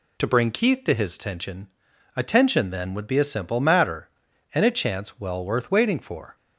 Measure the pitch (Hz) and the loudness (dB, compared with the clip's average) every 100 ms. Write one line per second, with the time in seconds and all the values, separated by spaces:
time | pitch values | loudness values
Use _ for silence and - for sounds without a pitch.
0 | _ _ 113 120 117 - 247 262 - 110 | _ _ 2 4 2 2 2 2 0 0
1 | 95 - 107 90 - 90 98 _ _ _ | 0 -4 -8 -8 -8 -10 -14 _ _ _
2 | _ - 127 233 269 156 95 92 92 98 | _ -6 2 4 4 2 0 -4 -4 -6
3 | 107 135 143 107 87 120 147 180 110 80 | -2 0 0 -2 -2 0 4 4 2 -2
4 | - _ _ _ _ 151 226 240 120 95 | -12 _ _ _ _ 2 2 2 -2 -4
5 | 101 - 95 90 92 117 - 202 233 160 | -8 -8 -6 -4 -2 -4 0 0 2 -2
6 | - 82 - - _ | -6 -12 -12 -20 _